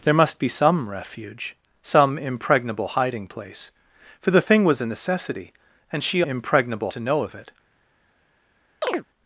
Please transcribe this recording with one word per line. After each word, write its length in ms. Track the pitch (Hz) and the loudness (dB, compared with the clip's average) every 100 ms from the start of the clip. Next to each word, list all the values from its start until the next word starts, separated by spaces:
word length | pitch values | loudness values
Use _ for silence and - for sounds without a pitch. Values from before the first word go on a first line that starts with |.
There 100 | 151 | 4
must 260 | 156 151 - | 4 4 2
be 80 | 131 | -2
some 420 | - 147 175 107 | 2 2 2 -4
refuge, 640 | 98 - - 107 113 - - _ _ | -10 -12 -14 -16 -12 -14 -14 _ _
some 340 | - 156 139 139 | 2 4 4 0
impregnable 720 | 135 123 - 135 120 110 98 | -6 -8 0 0 0 -6 -4
hiding 380 | - 131 120 95 | -2 -2 -4 -12
place, 440 | - 98 - - _ _ _ - _ | -14 -12 -12 -12 _ _ _ -20 _
for 120 | - | 2
the 100 | 180 | 2
thing 240 | - 214 | 6 4
was 160 | 185 135 | 6 2
a 40 | |
necessity, 680 | 117 107 - 180 - 95 92 _ _ _ _ | 0 -2 0 -2 -4 -8 -12 _ _ _ _
and 120 | 151 | -4
she 200 | - 185 | -2 0
impregnable 720 | 165 127 - 147 123 110 104 | 0 -2 2 2 2 -4 -6
to 100 | 123 | -4
know 220 | 117 151 | -2 -2
of 120 | 107 | -2
it! 180 | 101 - _ _ _ _ _ _ _ _ _ _ _ _ _ - - - _ | -8 -20 _ _ _ _ _ _ _ _ _ _ _ _ _ -4 -4 -8 _